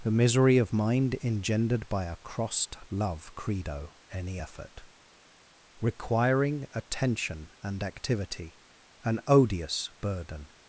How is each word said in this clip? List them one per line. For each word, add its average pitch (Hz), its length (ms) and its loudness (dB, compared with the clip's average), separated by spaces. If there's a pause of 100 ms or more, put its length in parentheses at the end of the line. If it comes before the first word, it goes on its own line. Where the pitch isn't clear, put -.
The 113 80 0
misery 123 460 6
of 117 160 4
mind 117 480 2
engendered 110 680 0
by 95 180 -2
a 85 100 -6
crossed - 600 -6 (140)
love 95 460 -4
credo 80 640 -6 (140)
any 92 280 -6
effort - 460 -12 (960)
requiring 131 920 0
attention 107 800 -4 (100)
and 98 220 -6
activity 95 720 -6 (480)
an 113 240 0
odious 107 600 2 (100)
burden. 85 540 -8 (140)